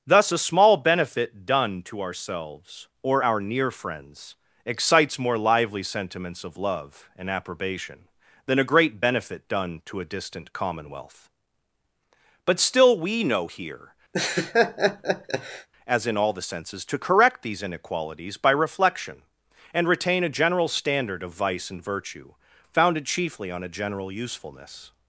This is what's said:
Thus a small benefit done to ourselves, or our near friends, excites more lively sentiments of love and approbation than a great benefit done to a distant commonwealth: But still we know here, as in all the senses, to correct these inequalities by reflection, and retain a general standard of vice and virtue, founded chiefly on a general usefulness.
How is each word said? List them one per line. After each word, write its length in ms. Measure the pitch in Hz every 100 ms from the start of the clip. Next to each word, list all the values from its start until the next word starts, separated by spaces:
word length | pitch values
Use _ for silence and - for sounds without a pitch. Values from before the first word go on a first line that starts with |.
| -
Thus 240 | 190 214
a 60 | 170
small 380 | - 170 214 190
benefit 680 | 160 170 147 - 120 104
done 380 | 92 135 117 92
to 180 | 87 104
ourselves, 880 | 92 90 - 90 78 73 - - - _
or 200 | 131 135
our 200 | 127 110
near 320 | 98 123 131
friends, 640 | - 95 78 69 73 - - _ _
excites 540 | - 113 - 165 151 -
more 180 | 123 117
lively 460 | 107 117 113 101
sentiments 640 | 92 110 92 92 90 87
of 120 | 90 85
love 520 | 98 87 73 - - -
and 120 | 92
approbation 760 | 95 - 82 95 92 - 69 _ _ _ _ -
than 140 | 135
a 40 |
great 380 | 127 156 160 107
benefit 480 | 123 123 - 87 _
done 340 | 101 90 82 -
to 160 | 98
a 40 | 85
distant 460 | 95 - 85 80
commonwealth: 760 | - 95 80 73 69 69 - _ _ _ _ _ _ _ _ _ _ _ _
But 160 | - 185
still 400 | - 254 254 208
we 240 | 175 226
know 240 | 185 107
here, 500 | - - 80 65 - _ _ - - - 160 233 233 - 202 - - 175 - - - - - _ -
as 200 | 120 117
in 100 | 104
all 160 | 107
the 100 | 92
senses, 440 | - 87 80 95 -
to 120 | 143
correct 440 | - 190 247 -
these 200 | 117 98
inequalities 760 | 101 85 - 85 78 78 87 -
by 140 | 139
reflection, 720 | 143 156 - 185 180 - 67 _ _ _ _ -
and 120 | 175 170
retain 380 | 170 180 180
a 60 | 175
general 400 | 131 165 180 160
standard 520 | - 151 139 117 90
of 120 | 90
vice 360 | 85 98 92 -
and 140 | 90
virtue, 520 | 82 98 - 76 67 _ _ _ _
founded 360 | - 175 156 131
chiefly 460 | - 175 - 95
on 120 | 87
a 60 | 90
general 400 | 85 101 98 95
usefulness. 840 | 98 120 - 78 67 69 - - _